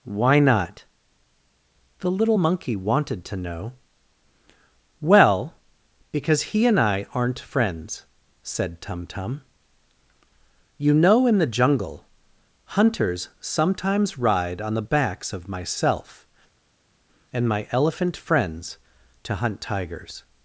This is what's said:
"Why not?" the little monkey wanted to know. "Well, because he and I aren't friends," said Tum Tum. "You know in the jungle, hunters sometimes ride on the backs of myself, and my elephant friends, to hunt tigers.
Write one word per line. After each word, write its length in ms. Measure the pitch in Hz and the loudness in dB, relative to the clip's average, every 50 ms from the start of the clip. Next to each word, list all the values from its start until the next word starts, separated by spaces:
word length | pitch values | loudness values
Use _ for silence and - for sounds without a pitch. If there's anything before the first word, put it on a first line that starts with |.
| _ | _
"Why 360 | 104 101 101 117 127 143 147 | -8 -4 0 2 4 4 6
not?" 460 | 147 139 120 101 87 - - - - _ _ _ _ _ _ _ _ _ _ _ _ _ _ _ _ _ _ _ _ _ _ _ | 6 6 4 2 0 -4 -10 -20 -20 _ _ _ _ _ _ _ _ _ _ _ _ _ _ _ _ _ _ _ _ _ _ _
the 100 | - 180 | -4 -4
little 260 | 185 190 220 220 220 | 0 0 2 2 2
monkey 400 | 196 170 160 185 180 - - 110 | 2 2 2 0 0 -2 -4 -4
wanted 500 | 95 92 101 120 147 143 - 123 90 - | -2 0 0 0 0 0 -2 -6 -8 -6
to 120 | - 101 | -8 -6
know. 360 | 95 87 87 85 82 95 120 127 _ _ _ _ _ _ _ _ _ _ _ _ _ _ _ _ _ _ _ _ _ _ _ _ _ | -6 -6 -6 -6 -6 -8 -10 -12 _ _ _ _ _ _ _ _ _ _ _ _ _ _ _ _ _ _ _ _ _ _ _ _ _
"Well, 540 | 151 156 196 208 147 110 98 92 117 165 - _ _ _ _ _ _ _ _ _ _ _ | 2 4 6 8 8 6 4 2 -2 -8 -12 _ _ _ _ _ _ _ _ _ _ _
because 320 | - 147 - - 156 147 | -6 -4 0 0 0 0
he 240 | - - - 214 233 | 0 -4 0 0 2
and 120 | 240 220 165 | 4 4 4
I 280 | 117 107 98 98 101 - | 2 2 0 -2 -4 -6
aren't 260 | - 123 120 123 127 - | -4 -2 -2 -2 -2 -4
friends," 680 | - - - 139 117 98 85 80 80 - - - - _ _ _ _ _ _ _ | -12 -4 -2 0 0 0 -2 -6 -10 -12 -14 -14 -16 _ _ _ _ _ _ _
said 380 | _ - - - 104 87 85 - | _ -10 -4 -4 -4 -4 -6 -10
Tum 260 | - - 92 87 87 | -10 -8 -8 -8 -8
Tum. 360 | - - 101 92 104 135 147 _ _ _ _ _ _ _ _ _ _ _ _ _ _ _ _ _ _ _ _ _ _ _ _ _ _ _ | -8 -8 -8 -6 -6 -8 -8 _ _ _ _ _ _ _ _ _ _ _ _ _ _ _ _ _ _ _ _ _ _ _ _ _ _ _
"You 160 | _ 143 147 | _ 2 4
know 340 | 147 151 165 180 214 247 262 | 4 6 6 6 6 6 4
in 120 | 247 220 196 | 4 4 2
the 80 | 170 | 2
jungle, 600 | 127 104 113 123 139 147 117 95 80 71 - _ _ _ _ _ _ _ _ _ _ _ _ _ | 0 2 2 2 2 2 0 -2 -6 -10 -14 _ _ _ _ _ _ _ _ _ _ _ _ _
hunters 640 | _ - 190 220 226 226 - 120 92 90 90 - - _ _ | _ 0 2 2 2 4 2 0 0 0 -4 -8 -14 _ _
sometimes 760 | - - - - 156 180 190 - - 196 196 208 208 190 - 135 | -12 -6 -2 0 0 0 0 -2 -2 -2 0 0 0 -2 -2 0
ride 420 | 120 113 101 90 87 87 90 85 | 2 2 2 2 0 -2 -4 -6
on 140 | 107 107 110 | -4 -4 -2
the 80 | 113 | -4
backs 520 | 107 - 147 147 135 98 90 - - - - | -2 0 0 0 0 0 -4 -6 -10 -10 -10
of 140 | 90 85 | -10 -8
myself, 800 | 98 95 92 90 - - - - 143 107 80 - - - - _ _ _ _ _ _ _ _ _ _ _ _ _ _ _ _ _ _ _ _ _ _ - | -8 -8 -8 -8 -8 -6 -2 0 0 0 0 -6 -14 -20 -20 _ _ _ _ _ _ _ _ _ _ _ _ _ _ _ _ _ _ _ _ _ _ -4
and 160 | 123 123 113 | -2 0 0
my 180 | 110 104 107 - | 0 -2 -4 -2
elephant 440 | - 127 143 160 156 - 180 180 - | 0 0 0 0 0 -2 -4 -4 -4
friends, 640 | - - - 170 143 101 85 80 82 85 - - _ _ _ _ _ _ _ _ _ _ | -6 -2 0 0 0 0 -2 -6 -10 -12 -14 -18 _ _ _ _ _ _ _ _ _ _
to 120 | - 110 | -8 -6
hunt 260 | 90 117 117 98 - | -4 -4 -4 -4 -6
tigers. 640 | - - 107 98 92 82 85 80 - - - - _ _ _ _ | -8 -6 -6 -6 -4 -6 -10 -14 -14 -16 -18 -20 _ _ _ _